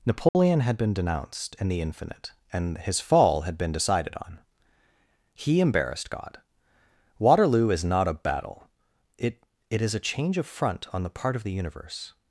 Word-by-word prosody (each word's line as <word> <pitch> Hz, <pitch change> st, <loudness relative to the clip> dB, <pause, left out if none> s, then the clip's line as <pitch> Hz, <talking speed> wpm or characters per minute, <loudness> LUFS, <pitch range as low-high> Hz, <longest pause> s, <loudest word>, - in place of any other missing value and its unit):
Napoleon 170 Hz, +7 st, +4 dB
had 120 Hz, -2 st, 0 dB
been 110 Hz, -3 st, +1 dB
denounced 85 Hz, -4 st, -4 dB
in 100 Hz, -, -2 dB
the 90 Hz, -2 st, -1 dB
infinite 80 Hz, -1 st, -9 dB, 0.2 s
and 85 Hz, -2 st, -4 dB
his 80 Hz, -, -1 dB
fall -, -, +5 dB
had 85 Hz, -1 st, -7 dB
been 85 Hz, -1 st, -3 dB
decided 80 Hz, -, 0 dB
on. -, -, -13 dB, 1.0 s
He 155 Hz, +4 st, +2 dB
embarrassed 170 Hz, -9 st, +1 dB
God. -, -, -11 dB, 0.8 s
Waterloo 115 Hz, -1 st, +6 dB
is 90 Hz, -3 st, 0 dB
not 90 Hz, +1 st, +2 dB
a 80 Hz, -, 0 dB
battle; 75 Hz, -, -6 dB, 0.5 s
it 120 Hz, 0 st, -4 dB, 0.3 s
it 110 Hz, -, -1 dB
is 110 Hz, -1 st, 0 dB
a 110 Hz, -, -2 dB
change 175 Hz, -, -1 dB
of 160 Hz, -, -3 dB
front -, -, -4 dB
on 95 Hz, 0 st, -4 dB
the 90 Hz, -, -5 dB
part 130 Hz, +8 st, -3 dB
of 120 Hz, -, -6 dB
the 100 Hz, -, -5 dB
Universe. 90 Hz, -5 st, -8 dB
105 Hz, 170 wpm, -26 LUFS, 85-125 Hz, 1.0 s, Waterloo